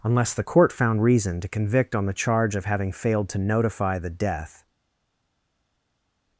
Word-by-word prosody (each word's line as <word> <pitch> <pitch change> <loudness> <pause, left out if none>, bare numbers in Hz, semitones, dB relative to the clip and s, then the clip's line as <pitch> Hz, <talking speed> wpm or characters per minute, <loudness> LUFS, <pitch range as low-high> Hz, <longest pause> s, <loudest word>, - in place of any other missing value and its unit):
Unless 120 +1 +1
the - - -3
court 175 0 +5
found 115 -4 0
reason 110 -8 +2
to 100 - -8
convict 110 +6 0
on 100 -4 -1
the 95 - -3
charge 115 0 0
of 100 - -3
having 100 -2 -2
failed 105 -2 -1
to 100 - -5
notify 100 -2 -1
the 90 +1 -8
death. 85 -3 -6
105 Hz, 160 wpm, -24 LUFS, 95-115 Hz, -, court